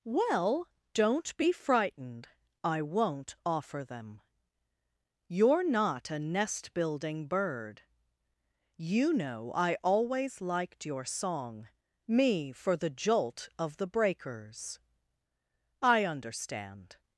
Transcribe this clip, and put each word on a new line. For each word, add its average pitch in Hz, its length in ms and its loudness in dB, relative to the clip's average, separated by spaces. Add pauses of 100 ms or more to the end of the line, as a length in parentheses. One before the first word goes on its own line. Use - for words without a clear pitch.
"Well, 269 640 0 (280)
don't 226 420 2
be 330 140 2
frightened. 147 760 0 (360)
I 160 180 0
won't 151 540 -2 (100)
offer 151 400 -2
them. 110 360 -12 (1040)
You're 240 360 6
not 214 460 0
a 156 80 -2
nest 170 560 -2
building 156 540 -4
bird. 139 560 -4 (920)
You 220 360 2
know 123 400 -2
I 175 300 2
always 240 580 2
liked 180 440 -2
your 139 180 -4
song, 123 640 -6 (400)
'Me 220 460 4
for 180 240 0
the 165 120 -2
jolt 147 600 0 (100)
of 156 160 -4
the 196 120 -4
breakers!' 135 920 -2 (1040)
I 233 220 6
understand." 113 960 -8 (180)